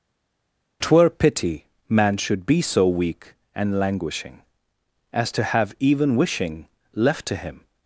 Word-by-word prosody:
'Twere 165 +1 +7
pity 145 - 0 0.2
man 105 -2 +3
should 95 -2 -3
be 150 +5 +3
so 95 - +2
weak 90 -2 -3 0.2
and 100 -1 -2
languishing, 95 -2 -4 0.7
as 120 -1 -1
to 120 - -1
have 110 -2 0
even 140 -2 +2
wishing 85 - -2 0.3
left - - 0
to - - -3
him. - - -12
105 Hz, 130 wpm, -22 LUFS, 95-140 Hz, 0.7 s, Twere